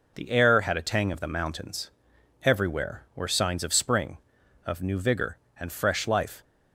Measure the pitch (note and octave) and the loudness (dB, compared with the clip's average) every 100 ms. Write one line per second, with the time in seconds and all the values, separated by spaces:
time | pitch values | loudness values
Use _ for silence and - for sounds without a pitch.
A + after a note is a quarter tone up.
0 | _ - - B2 A#2+ A2+ G2 E2 - G#2+ | _ -14 -2 4 6 6 2 -2 0 0
1 | G2+ E2 D#2+ E2 D#2+ - - - - _ | 0 -2 -4 -4 -4 -6 -10 -12 -12 _
2 | _ _ _ _ C3+ G#2+ F#2+ D2+ - - | _ _ _ _ 2 4 2 -2 -6 -10
3 | - - F2+ - F#2 F2+ E2+ - - A#2 | -18 -8 -4 0 0 0 0 0 2 0
4 | D#2 - _ _ _ _ - F2 F#2 G2 | 0 -12 _ _ _ _ -8 -4 -2 0
5 | G#2+ A2+ - - _ - F2 - G#2 F#2 | 0 0 -2 -6 _ -12 -10 0 0 2
6 | - G#2 - - _ _ _ | 0 0 0 -10 _ _ _